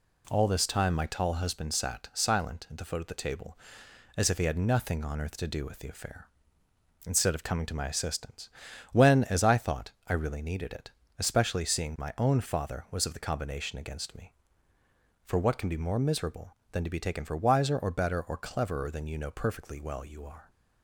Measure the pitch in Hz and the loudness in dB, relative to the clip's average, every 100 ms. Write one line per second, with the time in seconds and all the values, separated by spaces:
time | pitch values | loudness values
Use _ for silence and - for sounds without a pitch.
0 | _ _ - 104 107 92 - 101 95 82 | _ _ -2 2 4 4 2 2 4 2
1 | 78 - 90 82 90 - 78 - 67 - | 0 0 0 2 -2 -4 -4 -2 -2 -6
2 | - - - 110 78 78 - 76 - 85 | -10 -2 2 2 0 -8 -12 -12 -6 -6
3 | 82 - 80 69 - - - - - - | -4 -6 -4 -4 -8 -16 -20 -20 -20 -20
4 | - - 92 92 85 82 101 123 - 80 | -10 0 2 4 2 2 4 2 2 -4
5 | 76 73 76 - 82 78 67 - 65 - | -2 -4 -4 -4 -4 -4 -6 -8 -12 -12
6 | - - - _ _ _ _ _ _ _ | -14 -14 -20 _ _ _ _ _ _ _
7 | - 92 98 78 - 85 78 78 69 - | -2 2 2 0 -2 -2 -2 -4 -4 -2
8 | 82 - - - - - - - - 107 | -4 -6 -10 -16 -18 -16 -18 -18 2 8
9 | 135 135 - 92 107 120 - 71 - _ | 10 10 6 4 6 6 2 -4 -6 _
10 | - 82 78 73 78 92 73 - - _ | -2 -2 0 -4 -4 -4 -6 -10 -14 _
11 | _ - - 127 113 92 80 - 78 78 | _ -6 2 2 2 0 0 -2 -2 -4
12 | 71 - 123 135 - 85 71 64 - 92 | -6 0 4 4 2 -2 -2 -8 -6 -4
13 | - - - 76 71 71 - 69 69 67 | -4 -4 -4 -2 -2 -6 -6 -8 -10 -10
14 | - - 90 _ _ _ _ _ _ _ | -10 -12 -20 _ _ _ _ _ _ _
15 | _ _ - 92 101 - 92 80 82 107 | _ _ -2 2 2 0 -2 -2 0 2
16 | 139 156 82 - 85 _ _ 90 82 85 | 2 0 -2 -6 -16 _ _ -2 -2 -2
17 | 92 85 76 78 113 135 139 143 - 90 | -2 -4 -4 2 4 4 4 0 0 0
18 | 90 87 - 80 - - 110 76 71 78 | 0 0 -2 -8 -4 -4 -2 -2 -2 -4
19 | 78 78 73 - 113 - - 73 76 67 | -4 -4 -6 -2 -4 -4 -12 -10 -6 -8
20 | 73 73 73 78 - _ _ _ | -8 -12 -14 -14 -20 _ _ _